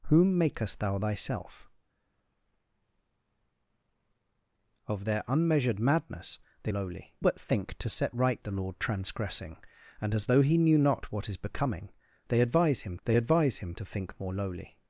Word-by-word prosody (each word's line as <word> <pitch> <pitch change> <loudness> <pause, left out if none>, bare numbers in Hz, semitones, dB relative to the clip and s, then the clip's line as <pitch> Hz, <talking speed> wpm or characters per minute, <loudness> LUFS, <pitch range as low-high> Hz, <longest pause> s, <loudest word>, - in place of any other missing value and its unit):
Whom 180 +4 +5
makest 145 - +1
Thou 100 -2 -1
Thyself? 105 0 -1 3.2
Of 100 -2 -4
their 105 -1 -1
unmeasured 140 -5 +2
madness 140 +8 -1 0.2
they 110 - -3
lowly 95 -4 -7
but - - +1
think - - -3
to - - -4
set - - +2
right 125 0 +1
the 105 - -7
Lord 95 -2 -5
transgressing 100 -6 -2 0.4
and 105 0 -2
as 105 -1 +2
though 125 +2 +6
He 150 +4 +4
knew 160 -2 +5
not 140 -6 +1
what 105 0 -4
is 100 - -5
becoming, - - -5 0.4
they 120 0 +3
advise 145 +2 +4
Him 90 -4 -8
they 115 0 +3
advise 140 +2 +3
Him 90 -4 -8
to 105 - -9
think 95 -1 -8
more 95 -1 -5
lowly. 95 -3 -7
110 Hz, 150 wpm, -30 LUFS, 100-140 Hz, 3.2 s, though